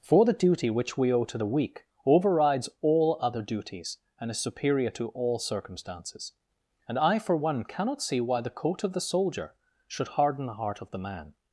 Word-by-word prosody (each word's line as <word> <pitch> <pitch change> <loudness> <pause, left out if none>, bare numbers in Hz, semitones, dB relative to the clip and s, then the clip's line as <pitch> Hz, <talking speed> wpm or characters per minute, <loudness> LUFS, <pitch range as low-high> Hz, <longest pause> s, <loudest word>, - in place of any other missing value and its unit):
For 225 - +7
the 240 - +5
duty 175 - +3
which 120 +4 -2
we 125 -2 +3
owe 120 -1 +3
to 120 - -8
the 110 - -2
weak 145 +7 -2 0.2
overrides 150 - +5
all 160 +1 +4
other 120 -1 -1
duties 100 -5 -7 0.2
and 115 0 -6
is 115 - -4
superior 135 0 0
to 115 -1 -6
all 120 -1 -2
circumstances, 90 -5 -7 0.5
and - - -4
I 210 +8 +4
for 200 -5 +1
one 155 -6 -1
cannot 265 +9 -4
see 135 - 0
why 120 0 0
the 125 - -6
coat 155 - -4
of 200 -2 -1
the 180 - -2
soldier 180 0 -1 0.3
should - - -5
harden 145 -2 +1
the 115 - -8
heart 105 -1 -6
of - - -14
the - - -7
man. 95 -6 -10
125 Hz, 200 wpm, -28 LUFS, 115-160 Hz, 0.5 s, For